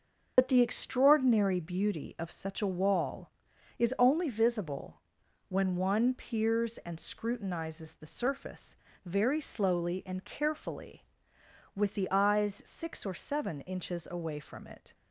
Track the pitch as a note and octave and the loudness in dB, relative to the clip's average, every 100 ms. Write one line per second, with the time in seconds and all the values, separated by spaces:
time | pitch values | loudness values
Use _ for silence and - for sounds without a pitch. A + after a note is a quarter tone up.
0 | _ _ _ - B3+ B3 A#3+ - - A#3+ | _ _ _ 2 4 4 4 2 0 4
1 | C#4 D4 C4 A3 G3 F#3 D#3+ F3+ G#3 E3+ | 6 6 6 4 4 0 -2 0 0 0
2 | C#3 - E3 - - - G3 F3+ G3 F#3+ | -6 -8 -8 -6 -6 -2 -2 2 2 2
3 | C3 - F3 _ _ _ - - A#3 - | 0 -6 -14 _ _ _ -20 0 0 6
4 | B3 D#4 E4+ G#3 A3+ A#3 D#3+ C#3 - - | 4 4 0 2 2 2 -4 -6 -8 -14
5 | _ _ _ _ _ F#3 F#3+ F3+ F#3 G#3 | _ _ _ _ _ 0 0 2 2 4
6 | B3 B3+ - A3 A3 A3+ A#3 - - D#3+ | 2 0 -4 0 2 2 0 -4 -8 -4
7 | - - A3+ B3 G3 F3 D#3+ D#3+ D#3+ - | -4 -2 -2 -2 -2 -2 -4 -8 -12 -12
8 | D3+ - B3 C4+ - - - - _ - | -8 -2 -2 -2 -8 -12 -16 -20 _ -16
9 | F3 G3 A3+ D4+ - - F#3+ F3 E3+ F#3 | -4 0 2 0 -2 0 2 2 0 -4
10 | - F#3 - - D4+ D4+ - D3 - - | -4 -8 -8 -2 -2 -2 -6 -8 -12 -16
11 | _ _ _ _ - - - F#3+ G3+ - | _ _ _ _ -20 -20 -14 -2 0 0
12 | F#3 G3 G3+ G#3 G#3 - - - E4 - | 0 2 4 4 0 -4 -12 -8 -6 -4
13 | G3+ F3 - D4 A3+ D3 D#3 F#3 - F3 | -6 -4 -2 -2 -2 -6 -4 -6 -4 -4
14 | - F3 D#3+ D3+ - A2+ - - - _ | -4 -4 -4 -6 -8 -12 -12 -14 -16 _
15 | _ | _